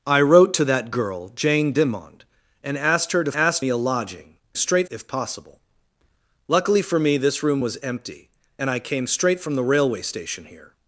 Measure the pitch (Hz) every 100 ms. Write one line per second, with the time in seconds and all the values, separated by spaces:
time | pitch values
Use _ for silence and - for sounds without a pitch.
0 | - 143 143 175 185 185 139 131 117 123
1 | 104 92 90 - 151 151 151 131 147 104
2 | 76 - - _ _ _ 139 143 151 170
3 | - 180 147 143 160 160 131 120 123 127
4 | 101 90 76 _ _ - - 180 180 -
5 | - 131 117 - 76 71 _ _ _ _
6 | _ _ _ _ - 170 180 208 - 170
7 | 151 143 139 - 151 139 120 - 135 123
8 | - 80 _ _ _ - 135 127 - 135
9 | 123 - 180 180 160 139 123 143 139 101
10 | - 104 82 - 80 80 76 _